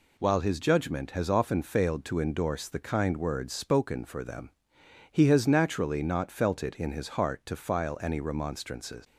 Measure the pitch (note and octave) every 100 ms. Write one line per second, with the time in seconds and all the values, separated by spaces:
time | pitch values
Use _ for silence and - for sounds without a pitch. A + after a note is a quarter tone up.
0 | _ _ G2 G2 G2 D#2+ - E3 - D2+
1 | C2+ F#2 E2+ G2+ - F#2 - A2+ F2+ D#2
2 | - F2 D#2 D2 D#2+ C#2+ - D#2 - A2
3 | G2 D#2 E2+ C#2 C2 - - C#3 - C2
4 | A#1+ C#2+ A#1+ A#1+ A#1+ _ _ _ - -
5 | - - D3 D3 B2 D3+ D#3+ - D#2 D2
6 | D#2+ F2 F#2 - G#2+ F2+ C#2 - D#2 D2
7 | C#2 - E2+ C2+ - F2+ - F2+ D#2+ D2
8 | E2+ D#2 D2+ D2+ D2 C#2 - B1 - A#1+
9 | -